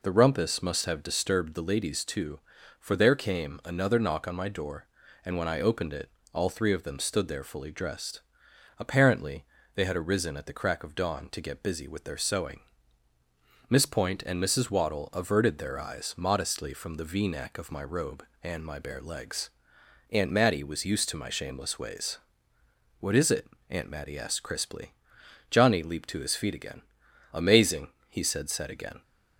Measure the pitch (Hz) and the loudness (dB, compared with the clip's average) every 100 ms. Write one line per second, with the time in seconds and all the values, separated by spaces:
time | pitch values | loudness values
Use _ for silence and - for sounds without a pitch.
0 | 98 95 131 131 80 - 90 85 - 78 | 4 8 8 6 -2 -2 -2 -2 -2 -4
1 | 80 - - 95 82 80 85 104 85 69 | -4 -4 2 0 0 -6 -2 0 0 -6
2 | - - 76 71 _ - - _ - 95 | -6 -4 -4 -8 _ -20 -20 _ -4 6
3 | 110 139 104 90 73 - 87 87 98 117 | 6 6 0 -2 -4 -8 -6 -2 2 2
4 | 101 78 - 90 98 - 73 73 _ _ | 2 0 -4 -6 -6 -6 -8 -10 _ _
5 | - - 92 90 82 80 98 117 80 71 | -20 -14 -6 -2 -2 2 2 0 -4 -6
6 | - _ _ 80 92 - 107 92 82 71 | -12 _ _ -2 0 2 2 2 -2 -6
7 | - 107 87 71 67 71 71 - 82 - | -2 0 -2 -6 -8 -10 -10 -6 -8 -6
8 | - - _ _ _ - - - - 131 | -10 -12 _ _ _ -20 -20 -12 0 6
9 | 135 113 71 69 _ _ _ - 95 87 | 8 6 -2 -10 _ _ _ -2 0 0
10 | 80 98 85 71 - - 98 87 80 78 | 0 0 0 -6 -10 -4 -2 -2 -6 -4
11 | 87 76 78 - 78 71 101 80 71 78 | -2 -4 -8 -10 -10 -4 -4 -4 -8 -10
12 | - 76 - 98 82 - _ _ _ _ | -10 -4 -2 -2 -4 -10 _ _ _ _
13 | _ _ _ _ _ _ _ 127 - - | _ _ _ _ _ _ _ 2 4 2
14 | 92 95 - 90 95 - 123 95 78 76 | 0 -2 -4 -2 0 0 2 2 0 -2
15 | 73 92 92 104 113 73 71 69 76 65 | -6 -8 2 4 4 0 -8 -8 -8 -8
16 | - - 90 101 82 - 73 67 85 80 | -10 -4 0 2 0 -4 -6 -10 -10 -8
17 | 78 95 101 71 62 - - 76 71 87 | -4 -2 -2 -2 -8 -12 -10 -10 -6 -6
18 | 71 73 - _ 87 82 80 73 69 67 | -6 -10 -20 _ -10 -8 -8 -10 -10 -10
19 | 71 120 - - - _ _ _ - _ | -10 -12 -8 -8 -8 _ _ _ -20 _
20 | _ 107 90 95 113 76 71 76 92 101 | _ 0 2 4 4 2 -6 -6 -2 0
21 | - 78 62 - 69 67 65 - - - | -2 -4 -6 -6 -6 -8 -8 -6 -8 -6
22 | - - _ _ _ _ _ _ _ _ | -8 -8 _ _ _ _ _ _ _ _
23 | 98 117 160 - - - _ 87 - 76 | 2 4 4 2 -2 -20 _ -6 -6 -10
24 | 71 71 - - - - - - - _ | -8 -10 -6 -6 -4 -6 -4 -8 -12 _
25 | _ - - - _ 117 123 92 80 85 | _ -20 -20 -20 _ 8 8 6 0 -6
26 | - 80 - - 104 85 - - _ _ | -6 -6 -4 -2 -2 -4 -12 -14 _ _
27 | _ _ - - 87 113 104 76 73 _ | _ _ -10 0 10 10 10 2 -8 _
28 | _ - 82 - 73 - 87 - - - | _ -4 -2 -2 -4 -6 -8 -8 -12 -12
29 | _ _ _ | _ _ _